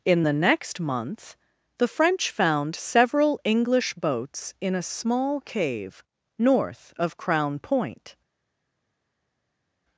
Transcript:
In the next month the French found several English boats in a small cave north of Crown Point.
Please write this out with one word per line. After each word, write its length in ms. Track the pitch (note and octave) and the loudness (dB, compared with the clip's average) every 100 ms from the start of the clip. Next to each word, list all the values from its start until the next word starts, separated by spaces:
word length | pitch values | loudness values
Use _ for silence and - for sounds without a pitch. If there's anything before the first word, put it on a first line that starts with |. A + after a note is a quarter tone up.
In 220 | - F3 | 4 4
the 100 | D#3 | 4
next 460 | D3 F#3 D#4+ - - | 2 2 0 -4 -6
month 560 | D#3 B2+ A2+ G#3+ - - _ _ _ - | -4 -4 -6 -10 -16 -20 _ _ _ -2
the 80 | A#3+ | -2
French 440 | - E4 F#4 - | 2 2 2 -4
found 460 | - F3 D3+ D3 E3+ | 0 2 2 -2 -6
several 640 | - A#3+ A#3+ D4 D4+ C#4+ | 0 2 4 4 2 0
English 500 | G#3 A3+ A#3+ B3+ - | 0 0 2 0 -2
boats 600 | - E3 B2 C3+ - - _ | -4 -2 -2 -4 -12 -14 _
in 160 | G3 F#3 | -4 -4
a 60 | |
small 580 | - - A3+ B3 C4+ C#4+ | -4 -6 -4 -2 -2 -6
cave 640 | - A3+ D3+ A#2 F#2+ - _ _ _ - | -6 -4 -2 -2 -8 -14 _ _ _ 0
north 560 | A#3+ B3 F#2+ - - - | 4 4 2 -8 -18 -4
of 200 | E3 - | -4 -4
Crown 420 | - D#3 D3 C#3+ | -2 0 0 -4
Point. 560 | - C4+ D3 - - _ _ _ _ _ _ _ _ _ _ _ _ _ _ _ _ _ _ | -2 -2 -2 -10 -20 _ _ _ _ _ _ _ _ _ _ _ _ _ _ _ _ _ _